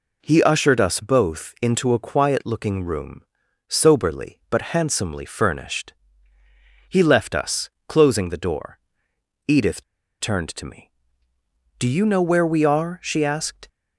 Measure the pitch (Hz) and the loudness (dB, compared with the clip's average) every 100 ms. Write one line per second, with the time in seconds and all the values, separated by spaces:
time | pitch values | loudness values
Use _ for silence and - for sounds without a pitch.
0 | _ _ - 156 - 156 147 120 95 - | _ _ 2 2 4 2 2 4 2 -2
1 | 107 131 90 78 - - 120 117 123 120 | 0 2 2 -4 -14 -4 -2 0 0 -2
2 | - 147 143 135 - 110 110 95 87 76 | -2 0 0 0 -4 -6 -4 -4 -4 -6
3 | 67 69 _ _ _ _ _ - 156 143 | -8 -16 _ _ _ _ _ 2 4 4
4 | 87 69 - _ _ 117 - 170 160 - | 0 -4 -12 _ _ -4 -2 -4 -2 -4
5 | 90 71 71 - 107 71 60 - - _ | -6 -8 -12 -2 -2 -2 -8 -10 -12 _
6 | _ _ _ _ _ _ _ _ _ 185 | _ _ _ _ _ _ _ _ _ 2
7 | 160 127 - 76 - - - _ - 156 | 4 4 2 -6 -4 -6 -8 _ -2 4
8 | 147 107 90 82 90 76 - - _ _ | 4 4 -4 -4 -4 -6 -8 -20 _ _
9 | _ _ _ _ - 147 95 - _ _ | _ _ _ _ 0 2 0 -4 _ _
10 | _ _ - 98 80 - 69 52 _ _ | _ _ -4 -4 -4 -10 -14 -16 _ _
11 | _ _ _ _ _ _ _ _ 123 147 | _ _ _ _ _ _ _ _ -2 0
12 | 214 190 170 175 165 160 151 147 170 180 | 2 2 2 2 2 2 2 2 -2 -8
13 | - 160 143 151 - - - _ _ | -6 -2 -2 -2 -8 -10 -20 _ _